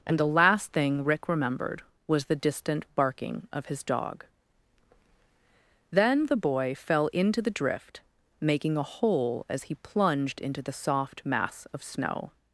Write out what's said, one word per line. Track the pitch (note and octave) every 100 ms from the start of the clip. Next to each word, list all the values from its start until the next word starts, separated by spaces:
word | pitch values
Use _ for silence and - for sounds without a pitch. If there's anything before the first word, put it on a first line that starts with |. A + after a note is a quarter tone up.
And | - E3
the | D3+
last | D#3+ F3+ G#3 -
thing | D#3+ C#3+ C#3
Rick | C#3 D3+ -
remembered | E3 B2 B2+ - - - _ -
was | D#3
the | C#3
distant | D3+ D3+ - - D3+ -
barking | - C3+ - A#2 A#2 -
of | D3 -
his | C#3
dog. | - C3 - - - _ _ _ _ _ _ _ _ _ _ _ _ _ _ _ _
Then | F3 A3+ C#4 D4+
the | B3+
boy | D3+ C3 C3
fell | C3+ - D#3 D3+
into | F3 G3 G#3+
the | A3
drift, | G3+ C3+ - - - _ _ _ _
making | D3+ D3 D#3 D3+
a |
hole | C#3 - A3+ E3 A#2+ A#2+ -
as | C3+
he | - D#3
plunged | - G#3 F#3+ C#3+ C3+ -
into | C#3 C#3
the | C3+
soft | - - C#3 C3+ - C#3+
mass | B2 F#2+ - -
of | -
snow. | - - - - - _ _